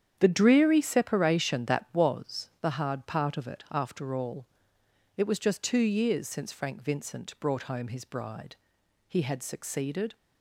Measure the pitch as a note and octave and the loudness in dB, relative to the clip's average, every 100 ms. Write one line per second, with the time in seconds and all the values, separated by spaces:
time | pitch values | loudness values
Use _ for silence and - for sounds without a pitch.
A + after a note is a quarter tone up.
0 | _ _ F#3+ E3+ A3 C4+ D#4 D#4 - B3+ | _ _ 4 6 8 8 8 4 4 0
1 | - G#3 D#3+ E3 - C3 A#2+ B2+ - E3+ | 2 2 4 2 0 -2 0 -2 0 2
2 | D#3 - - - - _ E3 C#3 C#3+ C3+ | 2 2 -10 -14 -14 _ -4 -2 -4 -4
3 | - D#3+ D3 D3 B2 - - D3+ C3 - | -2 0 0 -2 -8 -12 -6 -4 -4 -6
4 | C#3 C3 B2 C3+ B2+ _ _ _ _ _ | -6 -4 -4 -8 -14 _ _ _ _ _
5 | _ - G#3 G#3 G#3 F#3+ - B3 A3+ G3+ | _ -4 -2 2 0 -2 -2 0 2 2
6 | A#3 D#3 - - - - C#3 A#2 B2+ C#3+ | 0 0 -4 -8 -10 -6 -6 -4 -4 -4
7 | - C3 - - D3+ C3 - B2+ A#2+ B2 | -6 -12 -12 -4 -2 -2 -4 -6 -6 -8
8 | - B2 A2+ A2 - - _ _ _ _ | -8 -8 -8 -10 -14 -20 _ _ _ _
9 | _ F#3 C3+ C3 - - - - C#3 D3 | _ -2 -2 -4 -6 -10 -6 -4 -4 -4
10 | A3 - _ _ | -6 -8 _ _